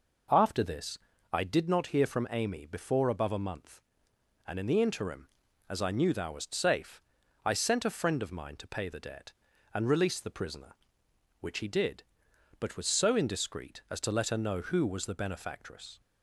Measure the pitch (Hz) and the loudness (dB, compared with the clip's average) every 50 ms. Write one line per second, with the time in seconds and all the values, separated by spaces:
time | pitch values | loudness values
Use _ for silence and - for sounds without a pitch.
0 | _ _ _ _ _ - 135 165 214 - - - 104 87 78 71 - - - - | _ _ _ _ _ 6 6 6 6 6 4 0 0 0 -2 -8 -8 -10 -12 -12
1 | _ _ _ _ _ _ - 85 95 90 92 160 165 165 180 175 165 - - 143 | _ _ _ _ _ _ 0 0 0 4 2 2 4 4 2 2 2 2 4 4
2 | 139 - - 123 120 - 117 117 113 104 90 76 73 76 85 - - - 127 135 | 4 4 2 -2 -2 0 0 -2 0 -2 -2 -6 -10 -10 -10 -10 -2 0 2 4
3 | 135 123 113 90 113 104 104 101 98 95 87 71 _ - - - _ _ _ _ | 4 2 2 2 2 0 2 0 -2 -4 -6 -8 _ -20 -20 -20 _ _ _ _
4 | _ _ _ _ _ _ _ _ _ - 85 95 95 110 160 214 233 226 208 - | _ _ _ _ _ _ _ _ _ -8 -6 -4 0 2 2 4 4 2 0 -2
5 | 104 90 73 67 69 _ _ _ _ _ _ _ _ _ 98 90 101 92 98 117 | -4 -6 -6 -8 -14 _ _ _ _ _ _ _ _ _ -4 -2 0 0 2 2
6 | 165 185 - 104 87 80 76 73 - - - - - 180 143 73 - - - - | 2 2 2 0 -4 -6 -6 -8 -10 -8 -4 0 2 2 2 0 -4 -12 -20 -20
7 | _ _ _ _ _ _ _ _ _ 110 120 - - - 233 247 - 220 - - | _ _ _ _ _ _ _ _ _ 0 0 2 2 2 2 2 2 -2 -2 0
8 | - 170 160 131 107 85 92 82 73 71 73 - - - - 110 98 90 78 78 | 0 0 2 0 -2 -4 -6 -8 -8 -10 -12 -14 -14 -8 -6 -6 -4 -4 -6 -8
9 | - 73 67 69 - - _ _ _ _ _ _ _ _ - 104 110 123 147 165 | -10 -12 -14 -12 -16 -20 _ _ _ _ _ _ _ _ -2 0 2 4 4 4
10 | 180 180 - - - 107 _ - 95 80 78 73 65 76 - _ _ _ _ _ | 4 2 0 -4 -8 -10 _ -4 -6 -6 -6 -12 -14 -20 -20 _ _ _ _ _
11 | _ _ _ _ _ _ _ _ - 85 - - 110 101 - 190 190 85 - - | _ _ _ _ _ _ _ _ -8 -6 -6 -4 -6 -2 0 0 0 0 -2 -8
12 | - _ _ _ _ _ _ _ _ _ - _ - - - - - - - - | -20 _ _ _ _ _ _ _ _ _ -6 _ -4 -4 -4 -4 -2 0 2 4
13 | - 208 254 233 156 117 101 - - - - 76 64 65 - - _ _ - - | 4 4 4 4 2 0 0 -2 -4 -6 -6 -10 -12 -12 -16 -20 _ _ -8 -4
14 | - 113 107 113 110 - 113 110 110 107 98 90 85 - - 180 151 101 92 95 | -2 0 0 0 0 0 -2 0 0 0 -2 -2 -2 0 2 2 2 2 0 -4
15 | - - 98 - 101 98 90 - - - 73 - - - - - - - - _ | -4 -6 -4 -4 -4 -6 -6 -6 -8 -10 -10 -8 -14 -18 -18 -16 -18 -18 -18 _
16 | _ _ _ _ | _ _ _ _